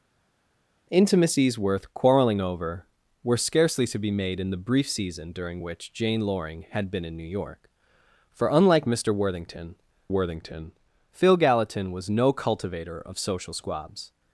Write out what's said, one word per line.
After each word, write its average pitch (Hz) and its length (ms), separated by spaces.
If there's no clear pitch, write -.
Intimacies 170 680
worth 98 340
quarreling 127 480
over 87 460
were 120 140
scarcely 160 500
to - 120
be 104 120
made 95 300
in 95 80
the 95 80
brief 123 320
season 85 440
during 87 300
which 85 300
Jane 110 300
Loring 82 500
had 104 180
been 92 140
in 82 140
New 82 100
York, 85 420
for - 140
unlike 165 400
Mister 113 260
Worthington 87 600
Worthington, 85 640
Phil 180 240
Gallatin 113 560
was 92 160
no 120 240
cultivator 87 680
of - 200
social 90 340
squabs. - 600